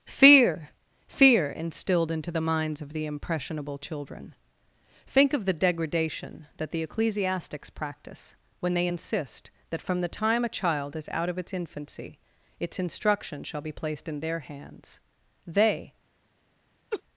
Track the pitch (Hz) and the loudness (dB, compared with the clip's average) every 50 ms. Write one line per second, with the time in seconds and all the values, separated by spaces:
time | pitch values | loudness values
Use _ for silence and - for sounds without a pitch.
0 | _ - - - 269 285 294 277 247 185 156 160 156 - _ _ _ _ _ _ | _ -10 4 8 10 10 12 10 8 6 2 -2 -8 -16 _ _ _ _ _ _
1 | _ - - - 269 269 247 196 151 143 - - 165 170 - - - - 185 170 | _ -16 4 6 8 8 8 6 2 0 -4 -4 -4 -2 -2 -2 2 2 2 2
2 | 165 156 165 160 151 175 160 165 160 160 160 156 156 156 151 - 151 143 151 156 | 2 2 0 -4 -4 -2 -2 -2 0 0 0 0 0 -2 -4 -6 -8 -8 -6 -6
3 | 156 151 147 147 - - 170 151 - - 156 151 143 143 143 139 - - 160 147 | -4 -4 -6 -6 -4 -4 -4 -4 -2 -6 -6 -6 -6 -6 -8 -8 -8 -8 -8 -8
4 | 143 - - 127 135 - - _ _ _ _ _ _ _ _ _ _ _ _ - | -8 -8 -10 -14 -14 -16 -18 _ _ _ _ _ _ _ _ _ _ _ _ -20
5 | _ - - 269 285 269 - 254 196 185 175 151 185 180 175 165 165 151 170 165 | _ 2 6 6 6 6 4 0 0 -2 0 2 2 2 2 0 -2 0 0 0
6 | 160 160 - - - - - 160 151 - _ - 156 151 - 165 160 156 - - | 0 0 -4 -8 -10 -10 -12 -14 -16 -18 _ -8 -6 -4 -2 -4 -4 -2 0 0
7 | 226 226 196 208 190 185 185 180 - - - 143 - - _ - 156 143 147 _ | 0 2 2 0 0 0 -2 -2 -4 -8 -10 -12 -12 -14 _ -8 -8 -8 -8 _
8 | - - - - - - - _ _ _ _ _ - 180 180 175 175 175 175 170 | -14 -16 -14 -14 -16 -18 -20 _ _ _ _ _ -2 0 0 2 0 0 0 -2
9 | - - - 185 143 - - - _ - _ _ _ _ 170 160 - - 180 180 | -2 -2 -2 -2 -2 -4 -8 -12 _ -14 _ _ _ _ -6 -6 -2 -2 0 0
10 | 180 170 - - 214 220 226 240 240 220 - - - 175 156 147 139 143 143 156 | 0 -2 -2 0 0 0 2 2 0 -2 -2 -2 0 0 0 0 -2 -4 -6 -8
11 | 151 - - 160 170 175 170 180 175 - - 180 175 - - 147 147 - - - | -8 -4 -4 -2 -2 -2 -2 -4 -6 -4 -4 -4 -6 -4 -6 -8 -8 -8 -8 -10
12 | 131 156 156 _ _ _ _ _ _ _ _ _ 175 170 - - 180 170 - - | -10 -12 -14 _ _ _ _ _ _ _ _ _ -4 -4 -2 -2 -2 -2 -2 0
13 | - 214 208 202 - - - 143 151 - - 147 147 156 151 - - 156 156 - | 2 2 2 2 -2 -10 -10 -10 -10 -8 -8 -6 -6 -6 -8 -6 -4 -4 -4 -4
14 | - - 151 147 156 160 165 165 135 - 147 139 143 143 147 - - - - - | -6 -6 -6 -4 -4 -4 -4 -4 -6 -10 -12 -12 -12 -14 -16 -16 -14 -16 -16 -16
15 | _ _ _ _ _ _ _ _ _ 175 160 196 214 220 170 147 85 - _ _ | _ _ _ _ _ _ _ _ _ -2 2 4 4 4 2 0 -6 -14 _ _
16 | _ _ _ _ _ _ _ _ _ _ _ _ _ _ _ _ _ _ 453 - | _ _ _ _ _ _ _ _ _ _ _ _ _ _ _ _ _ _ -8 -8
17 | _ _ _ | _ _ _